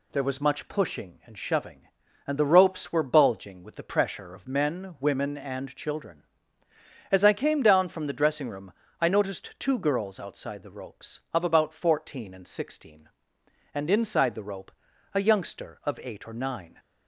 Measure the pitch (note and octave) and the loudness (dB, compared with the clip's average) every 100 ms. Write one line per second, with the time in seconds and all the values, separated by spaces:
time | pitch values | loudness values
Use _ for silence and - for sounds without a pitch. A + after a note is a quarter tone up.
0 | _ C#3+ C3 C3+ D3 C#3+ - - F#3 - | _ -2 -2 0 0 0 -4 -2 0 -2
1 | F2+ - - A2 - D#3 F2+ C#2+ _ _ | -10 -16 -18 -12 -4 -4 -4 -18 _ _
2 | _ _ - C#3+ D3 F3 F#3+ - - E3+ | _ _ -6 0 6 8 8 4 -2 -2
3 | C#3 D3+ C3+ G#2+ G2+ F#2 G2 - - E3 | 6 6 6 2 -8 -14 -14 -14 -4 -2
4 | B2 - F2+ F#2+ - C#3 D3 F3 F#3+ D#3+ | -2 -4 -12 -14 -6 -2 -2 -4 -12 -2
5 | C#3+ C3+ C#3+ C#3+ C3+ C3 C3+ - D#3 D3+ | -2 0 -4 -6 -8 -8 -8 -8 -6 -6
6 | A2 D#2+ _ _ _ _ _ _ - - | -10 -18 _ _ _ _ _ _ -20 -20
7 | - F#3+ G#3 G3+ D4+ D4+ A3 F#3+ F#3 E3+ | 0 4 4 4 0 4 4 4 2 -4
8 | D3 B2 D3+ - C3 F#2+ G2+ _ _ _ | -6 0 0 0 -6 -8 -14 _ _ _
9 | E3+ G3+ F#3+ F#3+ - - - B3+ D#3+ B2+ | 2 2 2 -4 -6 -4 -2 0 0 0
10 | G2+ - G2+ - B2 G#2 G2+ G2 F#2 _ | -2 -8 -8 -8 -8 -10 -12 -12 -14 _
11 | - - _ E3 E3 D#3+ D#3 - E3+ D#3 | -10 -10 _ -2 4 2 2 -2 0 0
12 | - C3+ G2+ F#2 F#2 - D3+ - D#2+ D#2 | -2 -10 -10 -10 -4 -4 -4 -6 -8 -20
13 | D#2 _ _ _ _ _ _ D3 D3 G#3+ | -20 _ _ _ _ _ _ -6 0 2
14 | A3+ E3 C3 G#2+ G2+ G2 - _ _ _ | 2 2 2 -2 -8 -10 -12 _ _ _
15 | _ G3+ G3 G#3+ E3+ - F2+ E2 - C3+ | _ 0 2 2 0 -6 -10 -6 -6 -6
16 | C3 G#2 - A2+ C3+ A#2+ E2+ - _ _ | -8 -8 -10 -6 -4 -6 -10 -20 _ _